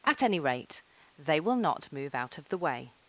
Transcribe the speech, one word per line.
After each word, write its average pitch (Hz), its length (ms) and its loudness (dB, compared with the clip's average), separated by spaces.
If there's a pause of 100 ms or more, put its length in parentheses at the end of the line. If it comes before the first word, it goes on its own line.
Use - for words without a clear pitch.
At 285 200 2
any 202 180 4
rate 127 420 -2 (360)
they 151 220 2
will 226 160 2
not 190 360 0
move 139 240 -6
out 123 220 -4
of 147 100 -16
the 190 100 -2
way. 127 360 -2 (140)